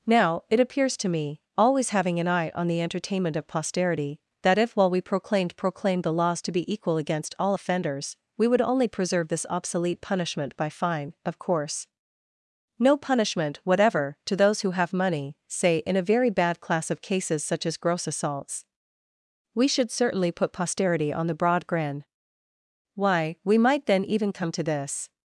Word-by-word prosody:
Now, 225 -8 +4
it 220 - +4
appears 260 +1 +2
to 200 - -1
me, 155 -3 -4 0.2
always 250 +4 +5
having 185 -4 +1
an 170 - -1
eye 175 -2 +1
on 175 0 -2
the 170 0 0
entertainment 175 0 -3
of 155 -2 -4
Posterity, 160 -2 -2 0.2
that 185 -1 +5
if 230 +1 +2
while 195 -3 +5
we 185 0 +1
proclaimed 190 -1 -1
proclaimed 185 -1 -1
the 165 -3 0
laws 170 0 +1
to 200 - -4
be 180 -1 -2
equal 190 -6 -1
against 155 0 -3
all 200 - +1
offenders, 180 -6 -3 0.2
we 220 - +4
would 245 +1 +4
only 250 0 +2
preserve 180 -4 -1
this 165 -1 -3
obsolete 175 0 -2
punishment 170 - -3
by 155 -1 -3
fine, 160 -2 -4
of 175 -1 -5
course 160 -4 -2 0.9
no 275 +4 +7
punishment 210 - 0
whatever 185 -7 +3
to 195 - -1
those 205 +1 +5
who 195 -3 0
have 175 -1 -1
money, 160 -6 -1
say 175 -5 +2
in 185 +4 -1
a 190 - +2
very 240 +6 +3
bad 175 -3 +1
class 165 -2 -1
of 165 -3 -4
cases 185 -6 -2
such 165 0 -2
as 160 0 -2
gross 170 -1 -1
assaults, 145 -2 -4 0.9
we 245 +3 +4
should 260 -4 +2
certainly 190 -9 +1
put - - -2
Posterity 170 -4 0
on 165 0 -2
the 165 - -1
broad 175 +2 +1
grin. 145 -4 -3 0.9
Why, 175 -5 +1
we 210 +3 +4
might 270 +5 +4
then 195 -2 +3
even 215 -1 0
come 175 -3 -5
to 165 - -3
this. 145 -3 -3
180 Hz, 180 wpm, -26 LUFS, 165-200 Hz, 0.9 s, no